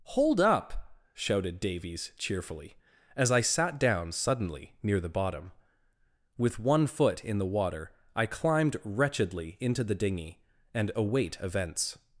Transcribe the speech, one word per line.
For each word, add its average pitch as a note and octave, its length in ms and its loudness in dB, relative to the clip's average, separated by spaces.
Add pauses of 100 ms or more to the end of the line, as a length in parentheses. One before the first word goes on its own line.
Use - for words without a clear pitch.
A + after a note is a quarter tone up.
"Hold C#4 360 4
up!" - 580 2 (160)
shouted F#2 460 -2
Davies, F2 580 -6
cheerfully, E2+ 580 -8 (400)
as B2+ 160 2
I B2 100 6
sat D#3+ 380 0
down F#2+ 320 2
suddenly F2+ 680 -2
near G2+ 180 2
the E2+ 100 -4
bottom, F2+ 420 -4 (880)
with A#2 220 0
one C#3+ 280 4
foot A2+ 360 2
in G#2+ 140 -2
the F#2+ 80 0
water. F#2 480 -2 (220)
I A2+ 100 2
climbed D#3 580 2
wretchedly G2 760 -2
into B2 240 0
the G#2 120 0
dinghy F2+ 460 -4 (320)
and G#2+ 220 -2
await A2 440 0
events. F2+ 580 -4 (220)